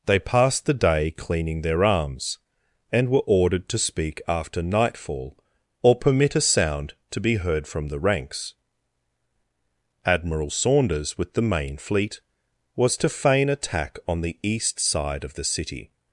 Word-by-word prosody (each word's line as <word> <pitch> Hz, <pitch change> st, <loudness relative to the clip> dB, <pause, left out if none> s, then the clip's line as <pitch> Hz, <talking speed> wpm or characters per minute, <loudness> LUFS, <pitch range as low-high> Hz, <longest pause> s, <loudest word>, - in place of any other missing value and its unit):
They 100 Hz, -1 st, +4 dB
passed 125 Hz, +6 st, +3 dB
the 155 Hz, -, +3 dB
day 80 Hz, -, +2 dB
cleaning 80 Hz, -1 st, -4 dB
their 80 Hz, +2 st, +2 dB
arms, 75 Hz, -11 st, 0 dB, 0.5 s
and 125 Hz, +3 st, +2 dB
were 135 Hz, -, +3 dB
ordered 90 Hz, 0 st, +2 dB
to 115 Hz, -, -2 dB
speak 80 Hz, -8 st, -2 dB
after 85 Hz, +1 st, -3 dB
nightfall 90 Hz, -, -2 dB, 0.5 s
or 125 Hz, 0 st, +8 dB
permit 140 Hz, +3 st, +3 dB
a 155 Hz, -, +3 dB
sound 75 Hz, -, +2 dB, 0.2 s
to -, -, -5 dB
be 115 Hz, 0 st, +2 dB
heard 80 Hz, -6 st, -2 dB
from 75 Hz, -3 st, -6 dB
the 75 Hz, -1 st, -7 dB
ranks. 95 Hz, -6 st, -2 dB, 1.5 s
Admiral 80 Hz, -4 st, 0 dB
Saunders 120 Hz, -, +1 dB
with -, -, -5 dB
the -, -, 0 dB
main 80 Hz, -11 st, -1 dB
fleet 100 Hz, +5 st, -3 dB, 0.5 s
was 125 Hz, -1 st, +2 dB
to 165 Hz, -, +1 dB
feign 140 Hz, -2 st, +3 dB
attack 140 Hz, 0 st, -3 dB
on 85 Hz, -1 st, -2 dB
the 85 Hz, -1 st, -5 dB
east 110 Hz, +2 st, -1 dB
side 70 Hz, -1 st, 0 dB
of -, -, -12 dB
the -, -, -9 dB
city. -, -, -3 dB
90 Hz, 155 wpm, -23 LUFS, 80-120 Hz, 1.5 s, or